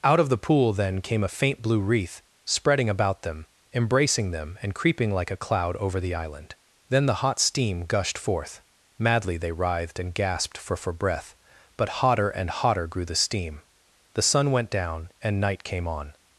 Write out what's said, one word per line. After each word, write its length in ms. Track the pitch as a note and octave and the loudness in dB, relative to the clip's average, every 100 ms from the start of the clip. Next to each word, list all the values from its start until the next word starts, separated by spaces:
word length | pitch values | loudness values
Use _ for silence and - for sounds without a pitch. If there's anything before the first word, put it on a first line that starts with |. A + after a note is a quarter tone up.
Out 160 | C3+ E3 | 6 4
of 100 | D3 | 4
the 80 | B2 | 0
pool 360 | - D3+ A#2+ | 4 4 4
then 260 | G2+ G2 F#2+ | 2 0 -2
came 240 | - A2 | -2 0
a 160 | G2 - | 0 0
faint 220 | C#3 - | 0 0
blue 180 | A2 A2+ | 0 0
wreath, 440 | G2 A#2 F2+ - _ _ | 2 0 -2 -10 _ _
spreading 460 | - - C#3+ C#3 A2+ | -6 0 2 2 2
about 320 | G2 G2+ F#2+ | 2 0 0
them, 240 | - D#2 D#2+ _ _ | -6 -10 -14 _ _
embracing 580 | B2 A2+ B2+ C#3+ - G2 | -2 2 4 4 2 -2
them 260 | E2 D#2 F#2 | -4 -8 -8
and 100 | G2+ | -8
creeping 400 | - E3 D#3+ A2 | 0 0 2 0
like 160 | F#2+ F2 | 0 -2
a 80 | F#2+ | -6
cloud 380 | - G2+ F2 - | -2 0 0 -2
over 220 | G2 F#2 | -2 -2
the 160 | F2+ | -2
island. 400 | E2 D#2+ D2 D#2 - _ _ _ | -4 -6 -10 -16 -20 _ _ _
Then 180 | C3 C#3+ | 2 2
the 160 | G#2+ | 2
hot 160 | C3+ - | 0 0
steam 460 | - - A2+ F2 | -2 0 0 -2
gushed 340 | F2 G#2 F#2 - | 0 0 0 -4
forth. 440 | - F2 C#2+ - _ _ _ - | -2 -2 -4 -16 _ _ _ -2
Madly 380 | A2+ A#2 F#2+ E2 | 2 2 2 -2
they 160 | E2+ | -2
writhed 480 | E2 F2+ E2+ E2+ - | 0 0 0 -4 -6
and 140 | F2+ | -6
gasped 440 | F2 G2 F2 - - | -2 0 0 -4 -8
for 180 | - F#2 | -6 -4
for 160 | - | -4
breath 440 | E2 G2 D#2+ - - _ - _ - | -2 0 -2 -6 -20 _ -20 _ -4
but 280 | G#2+ - | -4 2
hotter 240 | C3 A#2 G#2 | 4 4 2
and 220 | - F2+ | 0 -4
hotter 360 | - B2 F#2+ E2 | 2 2 2 -2
grew 200 | F#2 E2+ | -4 -4
the 100 | E2 | -2
steam. 460 | - G#2+ E2+ D2+ _ _ _ _ _ | -2 -2 -4 -10 _ _ _ _ _
The 80 | - | -2
sun 320 | - C#3+ C#3+ | 2 4 4
went 180 | C3 A#2 | 2 2
down 420 | G2+ F2 D#2+ E2+ _ | -2 -2 -4 -8 _
and 180 | A2 G2+ | -2 2
night 240 | G2+ F#2+ | 0 -2
came 240 | - F2+ E2+ | -4 -4 -2
on. 240 | D#2 D2 - _ | -4 -8 -14 _